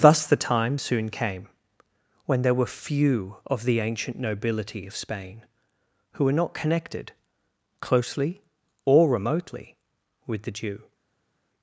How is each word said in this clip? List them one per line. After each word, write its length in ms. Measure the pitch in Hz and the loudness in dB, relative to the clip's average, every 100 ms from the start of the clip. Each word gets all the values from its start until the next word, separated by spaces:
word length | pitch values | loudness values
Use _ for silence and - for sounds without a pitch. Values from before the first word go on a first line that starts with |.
Thus 240 | 147 160 | 8 8
the 100 | - | 2
time 440 | 139 - 117 117 143 | 0 2 0 0 -4
soon 340 | - 120 110 | -2 -2 -2
came 380 | - 113 95 101 _ _ _ _ _ _ _ - | -4 -6 -6 -14 _ _ _ _ _ _ _ -2
when 160 | 127 | 0
there 120 | 127 | 2
were 120 | 123 120 | 2 0
few 720 | - - 143 147 123 95 107 - | -4 -4 2 2 2 -2 -12 -4
of 160 | 123 | -2
the 160 | 120 113 | 0 0
ancient 360 | 110 113 - 123 | 0 -4 -8 -4
nobility 680 | 120 104 117 110 101 104 95 | -4 -2 -2 -2 -4 -10 -10
of 80 | |
Spain 500 | - - 104 92 107 - _ _ _ _ _ _ | -12 -10 -10 -10 -18 -20 _ _ _ _ _ _
who 120 | - | -2
were 160 | 135 143 | 0 2
not 140 | 170 | -2
connected, 600 | - 156 165 165 - 117 _ _ _ _ _ _ _ | -2 -2 -2 -4 -10 -10 _ _ _ _ _ _ _
closely 640 | - 127 123 - 147 180 _ _ _ _ | 0 0 0 -4 -4 -6 _ _ _ _
or 240 | - 147 160 | 6 6 6
remotely, 680 | 113 107 160 - - - _ _ _ _ _ | 2 0 -4 -6 -14 -14 _ _ _ _ _
with 200 | - 107 | -8 -6
the 80 | 110 | -6
Jew. 360 | 104 107 101 - _ _ _ _ _ _ _ | -8 -8 -10 -16 _ _ _ _ _ _ _